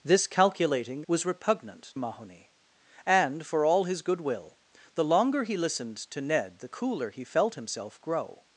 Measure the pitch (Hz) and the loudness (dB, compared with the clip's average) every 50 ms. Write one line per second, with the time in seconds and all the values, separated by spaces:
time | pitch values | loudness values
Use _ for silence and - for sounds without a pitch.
0 | _ 139 180 196 - - - 185 190 202 196 - 170 151 143 127 117 117 131 147 | _ 4 4 4 4 0 4 4 4 4 4 0 0 2 2 0 -2 -4 -8 -10
1 | 151 - 170 160 - 180 175 - - - 220 - 120 107 95 - - - - 135 | -2 -2 -2 0 0 -2 -4 -2 0 0 0 0 -2 -16 -16 -16 -20 -12 -8 -6
2 | 127 113 107 - 110 95 87 87 - _ _ _ _ _ _ _ _ _ - - | -6 -6 -8 -12 -16 -18 -18 -20 -20 _ _ _ _ _ _ _ _ _ -20 -8
3 | - 190 190 190 165 131 139 160 156 - - 156 151 156 170 196 190 180 185 165 | 0 4 4 4 4 2 -2 -6 -6 -2 0 2 4 4 4 4 2 0 -4 -4
4 | - 175 180 175 160 139 120 98 85 78 _ _ _ _ _ - - - _ - | 0 -2 -2 0 0 -4 -4 -4 -6 -16 _ _ _ _ _ -20 -20 -8 _ -2
5 | 160 151 165 185 233 269 269 285 240 202 220 180 165 160 - - 123 113 110 - | 2 4 4 4 4 4 0 0 -2 -2 -2 -2 -2 -2 -2 -4 -8 -8 -10 -12
6 | - _ - 147 139 143 156 147 104 92 90 90 - 127 - - 233 262 233 160 | -14 _ -10 -8 -2 0 0 0 0 -2 -10 -16 -16 -14 -8 -6 -4 -4 -2 -2
7 | 123 104 - 127 123 - - 160 196 226 - 147 117 - - 117 101 107 - - | -4 -6 -6 -10 -14 0 2 2 2 2 0 -8 -10 -8 -8 -8 -10 -12 -14 -12
8 | - 151 165 156 110 - 92 - _ _ _ | -6 -4 -4 -4 -4 -6 -12 -20 _ _ _